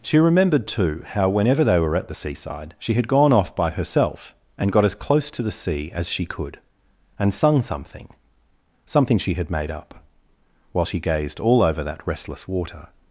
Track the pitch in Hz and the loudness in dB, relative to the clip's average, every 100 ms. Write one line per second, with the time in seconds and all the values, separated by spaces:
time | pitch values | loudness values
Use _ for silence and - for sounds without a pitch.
0 | - 156 165 175 190 151 113 - 87 76 | 2 4 6 4 4 2 0 0 0 0
1 | - 107 98 101 110 139 131 90 80 85 | -6 0 2 2 2 2 4 4 2 0
2 | - - 76 71 - 76 80 - - 113 | -4 -8 -8 -8 -10 -10 -12 -10 -2 -2
3 | 113 135 147 117 90 - 85 87 82 151 | 2 2 6 4 2 -2 -2 -2 -2 0
4 | 95 - - _ _ - 98 107 101 - | 0 -4 -18 _ _ -4 0 2 2 -2
5 | - 147 143 - 110 - - 76 76 87 | 0 0 2 -4 -4 -4 -4 -4 -4 -6
6 | 87 - 87 - 71 - _ _ _ _ | -4 -4 -4 -6 -8 -10 _ _ _ _
7 | _ - 202 - 151 147 127 71 - - | _ 0 0 4 4 2 0 -8 -10 -18
8 | - - _ _ _ _ _ _ - 151 | -20 -20 _ _ _ _ _ _ -2 0
9 | 131 110 - 90 78 80 76 78 - - | 2 2 0 -4 -2 -4 -4 -8 -12 -20
10 | _ _ _ _ _ _ _ 90 85 87 | _ _ _ _ _ _ _ -4 -2 -2
11 | 85 78 73 - 113 123 87 78 73 80 | -2 -2 -4 -2 2 4 2 0 -6 -8
12 | - 76 - 71 - 95 82 78 76 _ | -8 -6 -8 -10 -6 -6 -6 -10 -20 _
13 | _ | _